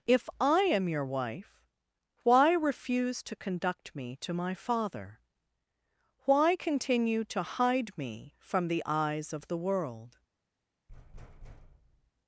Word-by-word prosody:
"If 250 0 +4
I 295 +8 +5
am 200 - +2
your 150 -4 -2
wife, 135 - -6 0.6
why 260 +6 +8
refuse 250 -6 0
to 220 - -9
conduct 180 -4 -5
me 125 -3 -8
to 175 - -6
my 180 +2 -3
father? 190 - -4 1.1
Why 295 +6 +6
continue 245 -9 0
to 195 -3 -3
hide 250 -2 0
me 135 0 -9
from 180 -3 -2
the 170 -1 -1
eyes 155 0 -2
of 150 -1 -9
the 175 - -2
world?" 155 -11 -4
190 Hz, 115 wpm, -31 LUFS, 155-250 Hz, 1.1 s, why